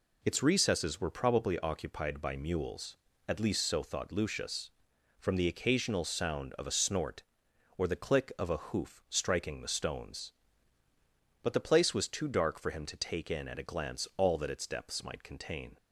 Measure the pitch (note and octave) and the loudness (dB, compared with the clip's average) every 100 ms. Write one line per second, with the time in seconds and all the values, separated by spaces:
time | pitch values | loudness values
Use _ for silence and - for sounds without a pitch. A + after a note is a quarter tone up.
0 | _ _ - - C3+ G3 - F2+ D#2+ D2+ | _ _ -2 2 4 4 4 2 0 -2
1 | E2+ - B2 A#2 G#2 F2 D#2+ D#2 - - | -4 2 4 4 4 0 0 -2 -6 -4
2 | D2+ D2 D2 C#2 D2 E2+ C2 G1+ - - | -4 -2 -4 -4 0 0 -2 -6 -12 -14
3 | _ _ - F2 A2 - - D#2 C#2 C#2+ | _ _ -4 0 2 2 0 0 -2 -6
4 | - F#2+ G#2+ - - - - _ _ _ | -2 -2 0 -2 -6 -6 -8 _ _ _
5 | _ _ - F#2 F2 - A#2+ B2+ - G2 | _ _ 0 4 2 2 2 2 2 0
6 | D#2+ - F2 D2 C2 - C2+ - - G2 | 0 -2 -2 -2 -4 -8 -2 0 2 2
7 | C#2+ - _ _ _ _ _ - F2+ F2+ | 0 -6 _ _ _ _ _ -2 0 0
8 | - C3+ - - F2 D#2 - F#2 C#2+ - | 4 2 2 -6 -2 -2 0 -2 -2 -10
9 | _ - - G#2+ - C#2 B1 - E2 C2 | _ -2 2 0 0 -8 -4 -2 -2 -4
10 | G#1+ G1+ - _ _ _ _ _ _ _ | -8 -12 -12 _ _ _ _ _ _ _
11 | _ _ _ _ A#2+ A#2+ - D#3+ F3 G#2+ | _ _ _ _ 0 0 6 6 6 2
12 | - - D3+ G#2 D#2+ - - D#2 D2 - | -2 -4 0 2 2 0 -6 -4 -8 -8
13 | - E2+ - D#2 C2 B1+ C#2+ E2+ C#2+ C2 | -4 -4 -2 -6 -4 -8 -6 -4 -4 -6
14 | - - F#2+ D#2+ C#2+ C#2 - A#1+ - - | -8 2 2 4 -2 -4 -6 -6 -6 -10
15 | - - - C#2 - D#2 B1+ - _ | -8 -12 -12 -12 -8 -8 -8 -16 _